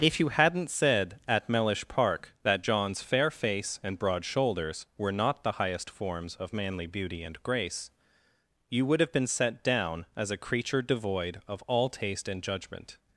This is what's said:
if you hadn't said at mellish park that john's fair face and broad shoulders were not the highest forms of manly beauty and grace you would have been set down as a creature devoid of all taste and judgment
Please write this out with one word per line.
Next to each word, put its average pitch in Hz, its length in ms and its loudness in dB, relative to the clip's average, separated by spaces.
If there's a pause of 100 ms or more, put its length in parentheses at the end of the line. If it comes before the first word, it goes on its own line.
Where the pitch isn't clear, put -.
if 156 180 4
you 156 100 4
hadn't 170 420 4
said 104 560 2
at 110 200 2
mellish 110 400 2
park - 540 0
that 98 220 2
john's 101 400 0
fair 139 280 2
face 101 540 -4
and 95 160 -4
broad 92 240 0
shoulders 92 640 -2 (120)
were 101 140 0
not 107 320 0
the 107 100 0
highest 92 360 -2
forms 85 480 -6
of 95 160 -8
manly 95 340 -4
beauty 87 380 -6
and 82 180 -12
grace 123 480 -4 (800)
you 127 160 2
would 156 140 2
have 165 120 2
been 127 140 2
set 120 380 -2
down 90 420 0 (100)
as 107 140 -2
a 101 80 -2
creature 123 460 -2
devoid 98 640 -2
of 101 160 -8
all 123 260 2
taste - 380 -6
and 95 160 -6
judgment - 540 -8 (180)